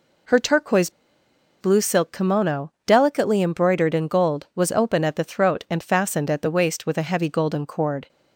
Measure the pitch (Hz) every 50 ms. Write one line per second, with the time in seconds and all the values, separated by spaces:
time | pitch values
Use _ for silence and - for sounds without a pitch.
0 | _ _ _ _ _ - 247 247 - - 294 302 294 - 247 226 180 - _ _
1 | _ _ _ _ _ _ _ _ _ _ _ _ - 185 190 214 202 - - 185
2 | 165 - - - 190 185 196 214 208 170 147 139 139 - _ _ _ - 208 240
3 | 277 294 - - 202 202 214 202 185 170 165 - 175 180 185 170 165 160 160 160
4 | 160 151 - 185 180 160 147 143 - _ _ 180 180 170 - - 226 226 - 170
5 | 156 156 151 - 160 - - - 196 185 151 - - _ 175 165 - - 185 180
6 | 196 - - 160 147 147 151 147 - 160 160 180 175 160 - - - 165 156 165
7 | 156 147 185 175 170 151 - 165 156 156 160 147 147 - - - 160 151 143 139
8 | 143 _ _ _ _ _ _